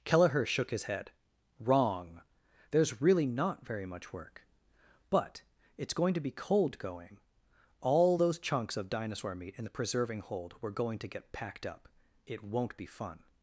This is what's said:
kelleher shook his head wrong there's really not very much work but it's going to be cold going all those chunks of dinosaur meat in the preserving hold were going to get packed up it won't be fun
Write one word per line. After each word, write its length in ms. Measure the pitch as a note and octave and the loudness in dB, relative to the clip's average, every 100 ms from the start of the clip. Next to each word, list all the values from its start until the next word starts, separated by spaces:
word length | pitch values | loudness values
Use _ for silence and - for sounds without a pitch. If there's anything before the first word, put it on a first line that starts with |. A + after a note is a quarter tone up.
kelleher 420 | - E3 F3 C#3 | 6 6 6 4
shook 260 | A2+ - B2 | 0 -2 -2
his 120 | A2 | -4
head 280 | - G2 - _ _ _ _ _ | -4 -6 -8 _ _ _ _ _
wrong 600 | A2+ C3+ A#2+ F2+ F2 E2+ _ _ _ _ _ | 4 4 4 0 -8 -18 _ _ _ _ _
there's 300 | D3+ D#3+ G#2+ | 2 2 4
really 260 | D3+ F#3 C#3 | 4 6 2
not 400 | A#2+ F3+ - - | 0 -2 -4 -8
very 200 | G#2+ F#2 | -6 -6
much 260 | F2+ - | -10 -10
work 340 | F2+ - - _ _ _ _ _ _ _ | -12 -12 -18 _ _ _ _ _ _ _
but 340 | F#3+ - - _ _ _ - | 0 0 -14 _ _ _ -10
it's 160 | C#3+ | -6
going 200 | - F3+ | 0 0
to 60 | E3+ | 0
be 120 | C#3 | -4
cold 460 | - - G3+ D#3 - | -8 0 2 2 -2
going 420 | F#2+ F2 F2 G2+ _ _ _ _ _ _ | -8 -8 -14 -20 _ _ _ _ _ _
all 380 | B2+ D3+ F3+ F3 | 2 6 6 6
those 220 | E3+ E3 | 4 2
chunks 380 | - C#3 A2 A2+ | -2 -2 -2 -6
of 140 | F#2+ | -4
dinosaur 440 | A2+ A2 G#2 G#2 | -4 -4 -4 -6
meat 220 | F2+ F2 - | -6 -10 -10
in 60 | |
the 60 | A2+ | -10
preserving 500 | - A2+ B2 A#2 G#2+ | -6 -2 0 -2 -4
hold 360 | - G2 F2 - | -6 -8 -8 -10
were 80 | A2 | -8
going 280 | G2+ A#2 A2 | -4 -4 -4
to 80 | G2 | -8
get 240 | G2 _ | -12 _
packed 340 | - G#2+ - F#2 | -10 -10 -8 -10
up 220 | E2 _ _ _ _ - | -10 _ _ _ _ -12
it 180 | A2 | -12
won't 320 | G#2 A2+ B2 - | -4 -2 -4 -6
be 100 | F2 | -14
fun 380 | - A2 - _ _ | -8 -10 -10 _ _